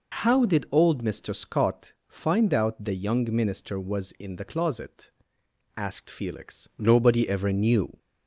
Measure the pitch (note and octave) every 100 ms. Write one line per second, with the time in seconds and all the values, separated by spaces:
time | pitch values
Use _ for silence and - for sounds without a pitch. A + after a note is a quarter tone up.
0 | _ - A3 C4+ A#3 D#3 - D3 E3+ C#3
1 | A2+ G#2 - G2+ - D3 G#2 - - _
2 | _ - D#3 F#3+ G#3+ C3 A2 - G#2+ F#2+
3 | G2 B2 A2+ A2+ G#2+ F#2+ - G2 F#2 G2+
4 | F#2+ - G2 F2+ G2 D#3+ E3+ A#2+ - _
5 | - _ _ _ _ _ _ - G2+ -
6 | - - F#2 C#2 - - - - G#2+ A#2+
7 | A#2+ A#2 A2 G2 G2+ G2 A2 A#2+ - -
8 | _ _